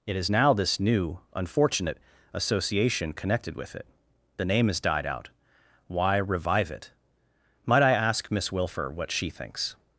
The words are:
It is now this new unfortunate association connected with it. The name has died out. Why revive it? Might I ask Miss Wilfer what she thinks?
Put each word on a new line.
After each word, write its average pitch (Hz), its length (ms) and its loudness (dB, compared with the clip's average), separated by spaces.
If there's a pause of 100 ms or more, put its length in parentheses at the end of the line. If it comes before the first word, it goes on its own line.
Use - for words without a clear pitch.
It 101 80 -2
is 92 160 0
now 127 240 6
this 98 260 0
new 98 400 2 (140)
unfortunate 92 640 0 (360)
association 98 800 0
connected 101 420 -2
with - 200 -10
it. - 100 -12 (520)
The 92 80 -2
name 110 220 4
has 92 120 0
died 76 260 0
out. 69 240 -6 (580)
Why 92 300 2
revive 92 540 0
it? - 200 -14 (720)
Might 127 160 4
I 131 100 6
ask 110 400 0
Miss 101 200 -2
Wilfer 87 380 -2
what 80 220 -6
she - 180 -4
thinks? - 460 -8 (220)